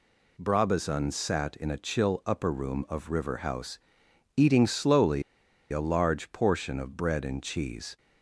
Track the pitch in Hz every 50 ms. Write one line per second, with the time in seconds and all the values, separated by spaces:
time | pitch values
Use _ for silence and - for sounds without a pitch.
0 | _ _ _ _ _ _ _ - 90 101 101 101 110 98 98 85 - - 76 73
1 | 73 71 71 - - - 87 76 73 73 - - 78 78 73 - - - - 120
2 | 107 101 95 - _ - 107 - - 90 73 65 67 67 67 69 67 - 80 76
3 | 73 78 82 80 69 69 65 - - 76 65 64 64 - - - _ _ _ _
4 | _ _ _ _ _ _ _ - 147 147 135 123 120 104 - - - 143 143 147
5 | 113 80 73 71 71 _ _ _ _ _ _ _ _ _ 73 76 78 78 85 85
6 | 87 82 80 78 - _ - - 123 104 87 - - - 67 67 67 67 69 82
7 | 87 85 78 76 69 67 67 67 - - - 87 73 62 58 55 - - - _
8 | _ _ _ _